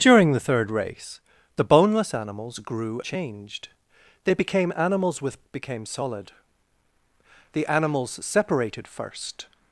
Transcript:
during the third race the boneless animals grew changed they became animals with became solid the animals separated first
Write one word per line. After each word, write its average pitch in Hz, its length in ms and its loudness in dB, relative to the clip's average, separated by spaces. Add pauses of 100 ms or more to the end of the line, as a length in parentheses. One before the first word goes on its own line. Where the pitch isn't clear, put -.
during 214 300 8
the 127 80 2
third 113 320 0
race - 480 -8 (380)
the 127 60 0
boneless 196 520 6
animals 107 420 -8
grew 113 440 -6
changed 107 680 -10 (560)
they 190 100 4
became 180 420 0
animals 180 460 0
with - 180 -6 (100)
became 120 340 -8
solid 113 460 -8 (1200)
the 151 160 -4
animals 151 580 -2
separated 123 640 -2
first - 580 -12 (260)